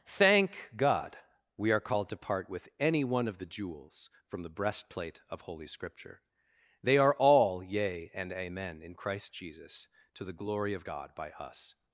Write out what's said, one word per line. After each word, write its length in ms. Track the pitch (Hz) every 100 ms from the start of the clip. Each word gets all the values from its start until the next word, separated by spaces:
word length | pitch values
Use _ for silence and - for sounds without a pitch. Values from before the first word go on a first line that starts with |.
Thank 640 | - - 196 202 190 - -
God, 420 | 110 139 95 - - _ _ _ -
we 140 | 107
are 80 | 107
called 300 | - 104 98
to 80 | 101
part 320 | - 98 92
with 200 | 92 - _
any 240 | 151 160
one 240 | 131 123 117
of 100 | 95
the 80 |
jewels 640 | 90 - 95 76 69 - - _ _
from 160 | 95
the 60 | 85
breastplate 720 | 80 101 - - 95 82 - _
of 120 | 90
Holy 260 | - 82 78
Scripture: 540 | - 85 - 92 - _ _ _ _ _ _
they 160 | - 139
are 180 | 139
all 480 | 139 139 143 104 92
yea 460 | 95 104 101 87 82
and 180 | 95 92
amen 500 | 92 92 92 95 78
in 140 | 85
Christ 380 | 87 101 101 -
Jesus 540 | - 85 78 - - - _ _
to 100 | -
the 80 | 92
glory 400 | 82 101 104 101
of 120 | 95
God 300 | 87 76 69
by 180 | - 76
us 440 | - 69 - - _ _